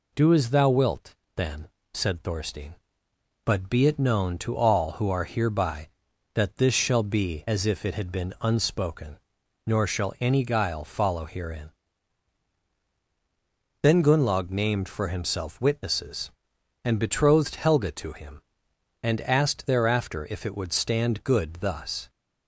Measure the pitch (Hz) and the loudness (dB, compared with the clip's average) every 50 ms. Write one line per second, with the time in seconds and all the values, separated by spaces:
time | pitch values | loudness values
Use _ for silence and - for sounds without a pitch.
0 | _ _ _ - 147 160 170 160 127 117 131 143 139 135 127 127 135 113 73 - | _ _ _ 4 6 6 6 4 4 4 4 4 6 6 6 4 4 2 0 -4
1 | _ - _ _ _ _ _ - 90 80 73 78 78 - _ _ _ _ - - | _ -20 _ _ _ _ _ -4 -4 -4 -4 -10 -12 -16 _ _ _ _ -8 -2
2 | - 104 90 82 _ 98 85 78 73 - - 73 71 73 85 _ _ _ _ _ | -2 -2 -2 -2 _ -6 -6 -4 -6 -8 -10 -10 -14 -14 -16 _ _ _ _ _
3 | _ _ _ _ _ _ _ _ _ - 104 95 92 95 123 120 131 151 147 147 | _ _ _ _ _ _ _ _ _ 0 0 0 0 -2 0 2 2 2 2 2
4 | 135 127 113 101 92 90 87 85 - - - - 120 113 107 87 80 - - - | 0 2 2 2 0 -2 -4 -4 -6 -6 -2 2 4 4 4 4 2 -2 -4 -4
5 | 110 98 92 90 85 - - 113 117 117 104 98 92 82 73 76 76 _ _ _ | -2 -2 0 -2 -4 -4 -2 -2 -2 0 0 0 -2 -2 -4 -8 -14 _ _ _
6 | _ _ _ _ _ _ _ 113 104 95 _ - 131 131 117 - - - 127 117 | _ _ _ _ _ _ _ -2 -2 -2 _ 0 2 2 2 0 0 2 0 0
7 | 107 101 107 107 98 87 82 78 - - 110 98 90 107 98 - - 98 82 - | 0 0 0 0 0 0 -4 -6 -4 -2 -2 0 0 -2 -2 -2 -4 -4 -4 -4
8 | 101 90 90 95 87 92 - - - 113 113 113 - - - - 95 82 - - | -6 -4 -4 -4 -4 -4 -6 -2 0 0 2 2 0 -2 -2 -4 -4 -4 -4 -8
9 | 78 76 71 _ _ _ _ _ _ _ _ _ _ 113 110 110 107 104 - - | -14 -14 -16 _ _ _ _ _ _ _ _ _ _ 0 2 2 2 0 0 -2
10 | 101 98 - _ 123 123 135 139 123 117 120 110 104 90 80 78 76 - - - | -2 -4 -4 _ 0 2 2 2 2 0 0 0 0 0 -2 -6 -8 -8 -2 0
11 | 107 98 87 82 80 78 - 98 85 82 80 78 76 78 _ _ _ _ _ _ | 0 0 0 -2 -6 -8 -8 -8 -8 -6 -8 -10 -12 -14 _ _ _ _ _ _
12 | _ _ _ _ _ _ _ _ _ _ _ _ _ _ _ _ _ _ _ _ | _ _ _ _ _ _ _ _ _ _ _ _ _ _ _ _ _ _ _ _
13 | _ _ _ _ _ _ _ _ _ _ _ _ _ _ _ _ - 143 165 180 | _ _ _ _ _ _ _ _ _ _ _ _ _ _ _ _ 4 6 6 6
14 | 156 147 151 160 135 113 95 95 92 90 95 101 104 107 107 101 95 - - - | 6 6 6 6 4 2 2 0 0 -2 -2 0 0 0 0 0 -2 -4 -4 -4
15 | 101 82 90 92 82 - - 90 80 80 - - 113 139 147 _ - - - - | -4 -2 -2 -4 -2 -4 -4 -4 -6 -8 -8 0 0 0 0 _ -6 -6 -6 -6
16 | - - - - - - _ _ _ _ _ _ _ _ _ _ _ 123 113 104 | -6 -8 -10 -10 -10 -10 _ _ _ _ _ _ _ _ _ _ _ -2 0 0
17 | 113 104 - - 156 147 151 160 147 - - - - 160 160 127 101 80 - - | 0 -2 0 2 4 6 6 4 4 0 -6 -2 2 2 2 2 2 -2 -6 -8
18 | - 78 - - - 73 69 - _ _ _ _ _ _ _ _ _ _ _ _ | -10 -10 -12 -12 -14 -16 -16 -18 _ _ _ _ _ _ _ _ _ _ _ _
19 | - 117 113 110 - - 127 135 147 139 - - - - 131 123 113 113 120 120 | -2 -2 -2 -2 0 0 2 2 2 0 -2 -4 -2 0 2 2 2 2 2 0
20 | - - - 80 - - 104 - - 107 - 101 95 87 - - - - 117 113 | -2 -4 -8 -8 -6 -6 -8 -6 -6 -6 -6 -6 -6 -2 -2 -2 0 0 0 0
21 | 117 120 113 - _ - 131 107 82 78 85 - - 98 80 71 - - - - | 0 0 -2 -2 _ 0 2 2 0 -2 -6 -4 -4 -4 -4 -4 -10 -10 -10 -10
22 | - _ _ _ _ _ _ _ _ | -12 _ _ _ _ _ _ _ _